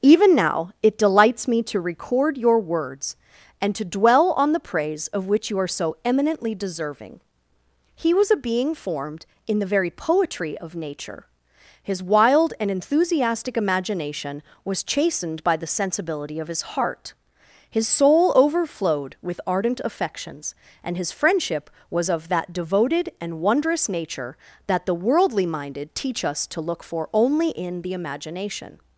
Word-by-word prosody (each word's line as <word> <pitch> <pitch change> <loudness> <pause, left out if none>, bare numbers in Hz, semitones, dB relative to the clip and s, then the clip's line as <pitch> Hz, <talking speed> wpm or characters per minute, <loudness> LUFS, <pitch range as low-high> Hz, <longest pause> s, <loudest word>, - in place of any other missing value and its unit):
even 350 +7 +10
now 190 - +2
it 215 0 +4
delights 210 +3 +5
me 230 -2 +2
to 215 -2 -3
record 245 - -1
your 235 -2 +5
words, 155 -8 -4 0.5
and 200 0 0
to 220 - -4
dwell 235 - +5
on 285 +2 +3
the 335 - +1
praise 155 - -4
of 195 -2 -4
which 210 +2 0
you 195 - -2
are 190 - 0
so 165 -2 -2
eminently 255 -2 0
deserving. 165 -8 -8 0.8
He 335 +1 +1
was 410 +2 +3
a 430 - +6
being 245 +6 -1
formed 155 - -7 0.2
in 215 -1 0
the 200 -1 -3
"very 190 -4 +2
poetry 325 - -1
of 170 0 -13
nature." 150 -4 -10 0.6
His 190 -2 -5
wild 235 - +5
and 210 -2 -1
enthusiastic 250 - 0
imagination 170 -8 -3 0.2
was 195 -1 -2
chastened 180 - -1
by 170 -2 +3
the 165 - -9
sensibility 160 -6 -3
of 160 - -6
his 170 - -2
heart. - - -4 0.6
His 220 -1 0
soul 310 +5 +6
overflowed 255 - +2
with 175 -1 -7
ardent 235 +8 -1
affections, - - -6 0.3
and 175 0 -5
his 180 -3 -3
friendship 300 - +1 0.2
was 170 +1 -1
of 165 -2 -2
that 175 0 -1
devoted 225 - +1
and 170 -1 -8
wondrous 295 - +2
nature 160 -7 -6 0.3
that 185 -1 -1
the 180 - +1
worldly 220 - +2
minded 145 -2 -7
teach 260 -4 -4
us 145 - -2
to 165 - -7
look 170 +1 -6
for 165 -2 -6
only 290 +9 +3
in 180 0 -7
the 180 +1 -6
imagination. 170 +4 -8
195 Hz, 155 wpm, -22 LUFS, 165-255 Hz, 0.8 s, even